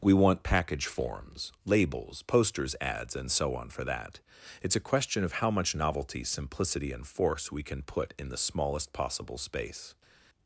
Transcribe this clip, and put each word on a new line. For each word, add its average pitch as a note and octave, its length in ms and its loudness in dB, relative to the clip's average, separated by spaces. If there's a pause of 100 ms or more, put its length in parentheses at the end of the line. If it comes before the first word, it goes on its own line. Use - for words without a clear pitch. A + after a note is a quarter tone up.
We G2 100 8
want F#2+ 280 8
package E2+ 460 2
forms, - 640 -6 (120)
labels, D#2+ 600 2
posters G#2+ 580 2
ads, A#1 340 -6
and C2 160 -4
so C2+ 240 2
on A#1 140 -8
for C2 140 -8
that. A#1+ 360 -6 (440)
It's - 120 2
a - 120 -2
question C3+ 360 2
of F2 100 0
how A2+ 180 2
much G2 240 0
novelty, C#2+ 480 0
simplicity C#2+ 680 -4
and B1 140 -10
force - 480 -2
we D2 120 -6
can C#2 200 -8
put - 340 -4
in C#2 120 -8
the B1 80 -8
smallest C#2+ 560 -2
possible B1 440 -6
space. - 580 -10 (520)